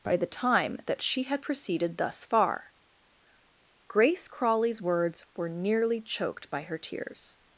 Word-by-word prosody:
By 180 - +2
the 175 - 0
time 245 +5 +2
that - - -3
she 260 - +3
had 280 +2 -3
proceeded 175 - -1
thus - - 0
far, - - +2 1.2
Grace 275 - +4
Crawley's 230 -4 +1
words 170 -2 -1
were 170 -2 -4
nearly 220 +7 0
choked 220 - -5
by 140 -1 -4
her 160 0 -7
tears. 160 - -4
220 Hz, 145 wpm, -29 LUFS, 170-240 Hz, 1.2 s, Grace